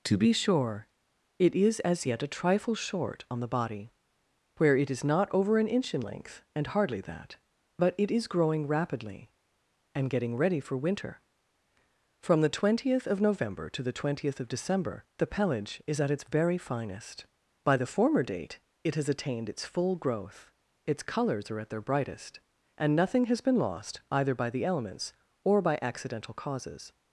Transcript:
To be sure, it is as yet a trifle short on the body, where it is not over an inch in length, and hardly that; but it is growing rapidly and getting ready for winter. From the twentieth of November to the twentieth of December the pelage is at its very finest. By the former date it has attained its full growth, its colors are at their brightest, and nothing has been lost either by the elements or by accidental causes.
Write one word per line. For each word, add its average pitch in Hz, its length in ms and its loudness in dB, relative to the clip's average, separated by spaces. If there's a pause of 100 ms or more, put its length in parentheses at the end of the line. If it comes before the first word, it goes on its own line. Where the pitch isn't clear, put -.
To - 120 4
be 226 160 6
sure, 123 540 0 (500)
it 175 180 4
is 214 260 4
as 175 240 0
yet 120 180 0
a 143 40 -4
trifle 202 480 0
short - 540 -4
on 123 100 -4
the 120 80 -2
body, 113 440 -4 (680)
where 147 180 6
it 139 160 2
is 127 120 -4
not 156 280 2
over 196 260 2
an 220 100 2
inch - 260 0
in 139 80 -2
length, - 440 -10 (120)
and 147 140 -2
hardly 131 320 0
that; - 360 -14 (400)
but 180 220 4
it 202 120 2
is 220 180 2
growing 156 380 2
rapidly 139 640 -4 (640)
and 135 160 0
getting 117 260 0
ready 160 240 2
for 135 160 -6
winter. 165 440 -4 (1000)
From 156 220 4
the 151 60 4
twentieth 233 600 2
of 196 120 0
November 107 500 0
to - 120 -8
the 120 100 -2
twentieth 143 460 -4
of 123 80 -6
December 151 580 -4 (120)
the 147 100 0
pelage 135 580 -2
is 147 140 -2
at 143 140 2
its 143 100 -2
very 170 360 0
finest. 113 680 -8 (380)
By 139 120 6
the 127 100 0
former 233 360 4
date 90 380 -6 (240)
it 156 100 0
has 147 140 -2
attained 123 400 -2
its - 160 -10
full 180 320 -2
growth, 110 560 -6 (340)
its 147 160 -2
colors 156 480 -2
are 107 80 -4
at 110 120 -10
their 110 100 -4
brightest, - 580 -4 (380)
and 151 180 2
nothing 190 300 4
has 233 160 0
been 262 160 2
lost 98 420 -2 (140)
either 135 220 2
by 120 140 -2
the 120 160 -2
elements 139 480 -4 (300)
or 202 180 4
by 165 220 2
accidental 117 520 -6
causes. - 580 -8 (200)